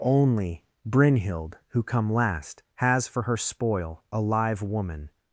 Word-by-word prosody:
Only, 120 -11 +2 0.2
Brynhild, 110 - +3
who 120 -2 0
come 110 -1 -1
last, 105 -10 -1
has 125 0 +3
for 120 - -3
her 120 +1 0
spoil 95 -9 -2
a 110 - -1
live 110 0 0
woman. 95 -8 -5
110 Hz, 135 wpm, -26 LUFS, 90-120 Hz, 0.2 s, Brynhild